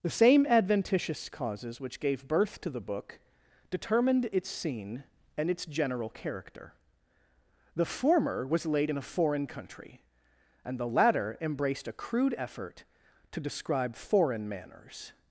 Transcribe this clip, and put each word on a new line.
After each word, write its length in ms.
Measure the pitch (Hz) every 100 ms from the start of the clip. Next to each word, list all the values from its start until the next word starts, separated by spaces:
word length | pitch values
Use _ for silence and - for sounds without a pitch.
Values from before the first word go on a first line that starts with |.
The 60 | 170
same 380 | - 233 285 277
adventitious 800 | 233 190 208 190 185 - 151 -
causes 500 | - 120 104 120 117
which 200 | 127 -
gave 280 | 139 135 135
birth 320 | 160 202 -
to 100 | 170
the 100 | 123
book 380 | 101 101 - - _ _ _ _ _
determined 600 | 180 - 226 254 262 233
its 180 | 190 -
scene 540 | - 160 120 101 123 - _ _ -
and 100 | 160
its 200 | 175 -
general 420 | 143 139 123 110
character. 640 | - 165 101 - - - _ _ _ _ _ _ _ _ _ _
The 100 | -
former 640 | 165 - 269 339 147 95 131
was 180 | 165
laid 240 | 160 147 147
in 80 | 143
a 100 | -
foreign 380 | - 156 147
country; 560 | 143 - 92 - - - _ _ _ _ _ _
and 140 | - 127
the 80 | 120
latter 500 | 120 226 156 104 117
embraced 480 | 160 143 143 139 -
a 60 |
crude 400 | - - 233 269
effort 480 | 262 127 - 92 - - _ _ _ _
to 80 | -
describe 560 | 143 - - 139 123
foreign 540 | 117 - 202 151 113 104
manners. 640 | 98 - - - - - _ _